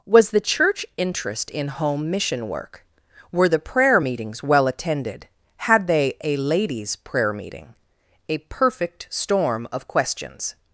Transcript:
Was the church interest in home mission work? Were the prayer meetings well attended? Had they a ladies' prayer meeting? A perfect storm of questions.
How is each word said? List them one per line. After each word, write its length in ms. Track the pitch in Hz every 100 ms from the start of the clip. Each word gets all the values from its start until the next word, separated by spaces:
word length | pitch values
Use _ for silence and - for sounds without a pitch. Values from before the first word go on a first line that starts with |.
Was 260 | - 226 208
the 100 | 208
church 440 | - - 349 403 - -
interest 540 | 185 180 - 110 -
in 160 | 147 143
home 420 | 135 151 143 156
mission 380 | 196 - 127 110
work? 380 | 76 - - _ _ _ - -
Were 160 | 175 180
the 120 | 156
prayer 420 | - 254 269 220
meetings 420 | 135 120 110 107
well 240 | 139 143 131
attended? 600 | - 175 147 117 95 - _ _ _
Had 280 | - 226 180
they 260 | 156 139 -
a 140 | 156 143
ladies' 580 | 139 170 208 117 101 -
prayer 380 | - 131 107
meeting? 400 | 104 95 - 80 - _ _ _ _ -
A 80 | 151
perfect 680 | _ - 254 - 175 _ -
storm 580 | - - 196 151 113 117
of 160 | 135 -
questions. 680 | 165 127 - 127 - - - _